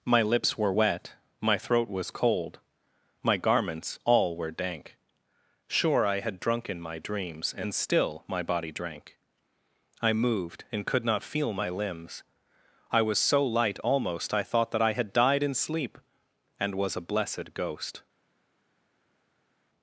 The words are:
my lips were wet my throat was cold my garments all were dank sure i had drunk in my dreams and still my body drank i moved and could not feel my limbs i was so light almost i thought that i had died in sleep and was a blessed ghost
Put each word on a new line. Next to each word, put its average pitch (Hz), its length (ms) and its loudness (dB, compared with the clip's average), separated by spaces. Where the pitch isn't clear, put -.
my 120 180 6
lips 113 340 2
were 104 160 2
wet 98 440 2
my 107 160 4
throat 120 320 2
was 95 200 -4
cold 92 500 0
my 110 160 4
garments 98 680 0
all 101 320 4
were 80 160 -4
dank 90 440 -8
sure 139 400 2
i 101 140 0
had 95 180 -4
drunk 117 300 -2
in 90 120 -6
my 82 180 -6
dreams 87 580 -6
and 101 180 -4
still 95 520 0
my 92 140 -2
body 85 300 -2
drank 80 460 -10
i 113 120 2
moved 107 580 0
and 104 160 -4
could 120 180 0
not 110 200 0
feel 143 280 -4
my 95 160 -2
limbs 90 540 -6
i 117 80 6
was 107 180 2
so 143 260 2
light 113 360 2
almost 113 520 0
i 104 120 2
thought 117 260 0
that 113 100 0
i 113 120 4
had 110 200 -4
died 135 300 4
in 143 100 0
sleep 156 460 -4
and 101 140 -2
was 98 200 0
a 92 60 -2
blessed 98 520 -4
ghost - 500 -6